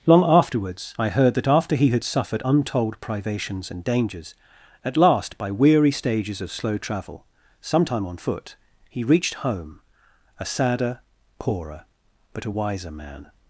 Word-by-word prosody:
Long 165 +2 +9
afterwards 120 - +2
I 110 -2 0
heard 125 +1 +4
that - - -1
after 155 +3 +4
he 140 0 +4
had 120 -1 0
suffered 110 0 -2
untold 130 -5 +1
privations 100 -3 -6
and 90 -1 -10
dangers, 110 -9 -2 0.5
at - - -4
last - - +4
by 100 - -6
weary 145 +6 +6
stages 110 -8 -3
of 90 - -7
slow 110 -3 -3
travel, - - -8 0.4
sometime 130 - 0
on 90 0 -10
foot, 85 - -7 0.3
he 120 - -6
reached 160 +8 +3
home, 90 - -6 0.6
a - - -7
sadder, 125 -1 -1 0.4
poorer, 75 -3 -6 0.5
but - - -9
a 105 - -4
wiser 100 -5 -5
man. 75 -2 -14
110 Hz, 150 wpm, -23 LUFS, 95-135 Hz, 0.6 s, Long